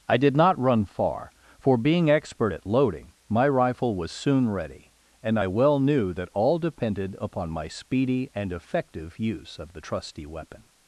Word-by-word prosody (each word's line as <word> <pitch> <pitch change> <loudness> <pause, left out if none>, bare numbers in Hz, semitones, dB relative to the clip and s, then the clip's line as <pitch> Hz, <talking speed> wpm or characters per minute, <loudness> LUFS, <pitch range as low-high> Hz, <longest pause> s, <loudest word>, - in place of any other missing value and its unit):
I 115 - +5
did 140 +2 +4
not 165 +1 +6
run 125 -4 +3
far, 90 - -4 0.3
for 130 -2 +4
being 155 +6 +3
expert 150 +1 +1
at - - -9
loading, - - 0 0.2
my 120 +6 +3
rifle 125 -4 +1
was 85 -3 -6
soon 135 -4 +1
ready, 80 -9 -7 0.3
and 110 0 0
I 100 -2 +1
well 130 +9 +3
knew 135 -10 +2
that 90 -1 -7
all 170 - +2
depended 110 - -4
upon 100 -5 -6
my 80 -1 -7
speedy 130 +3 -2
and 100 -2 -5
effective 85 -1 -7
use 110 -1 -6
of - - -14
the - - -16
trusty 80 - -9
weapon. 80 +1 -15
115 Hz, 175 wpm, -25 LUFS, 95-135 Hz, 0.3 s, not